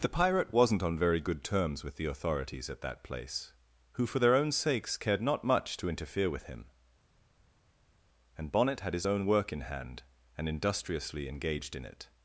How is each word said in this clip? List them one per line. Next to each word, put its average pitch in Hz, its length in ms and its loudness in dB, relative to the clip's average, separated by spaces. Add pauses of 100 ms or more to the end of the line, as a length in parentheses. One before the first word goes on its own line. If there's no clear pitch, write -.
The 165 80 0
pirate 185 420 2
wasn't 113 300 6
on 82 160 0
very 85 220 4
good 80 240 -2
terms 82 420 0
with 71 120 -10
the 80 100 -4
authorities 69 640 -4
at 65 100 -10
that 64 240 -8
place, - 480 -10 (400)
who 123 140 -2
for 131 120 -4
their 120 160 6
own 147 160 4
sakes 139 460 -2
cared 101 240 0
not 135 240 -2
much 123 320 0
to 90 140 -2
interfere 85 400 -2
with 69 140 -6
him, 58 260 -12 (1700)
and 78 120 -8
Bonnet 123 300 2
had 95 140 -2
his 87 120 -2
own 98 220 0
work 104 240 4
in 73 120 -6
hand 64 420 -10 (340)
and 80 100 -2
industriously 78 800 -4
engaged 73 480 -4
in 65 100 -8
it. - 220 -16 (180)